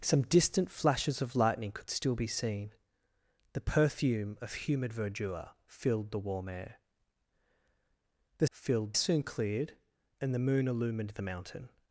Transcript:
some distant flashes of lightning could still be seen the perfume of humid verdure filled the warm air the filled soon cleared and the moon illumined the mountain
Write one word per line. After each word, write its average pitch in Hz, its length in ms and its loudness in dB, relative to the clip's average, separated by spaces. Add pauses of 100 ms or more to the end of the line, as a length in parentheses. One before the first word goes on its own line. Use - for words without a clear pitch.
some 139 220 4
distant 175 480 4
flashes 139 500 0
of 123 140 -4
lightning 110 360 2
could - 180 -12
still - 260 0
be 117 140 -2
seen 104 440 -4 (840)
the 127 80 -2
perfume 120 800 2
of 117 120 -10
humid 127 400 -2
verdure 101 580 -4 (160)
filled 110 440 -2
the 107 80 -4
warm 95 280 -4
air 92 320 -10 (1600)
the 156 140 4
filled 110 440 -2
soon 156 300 2
cleared 110 500 -2 (480)
and 135 120 0
the 123 60 0
moon 131 280 2
illumined 117 440 0
the 101 120 -6
mountain 92 460 -8 (220)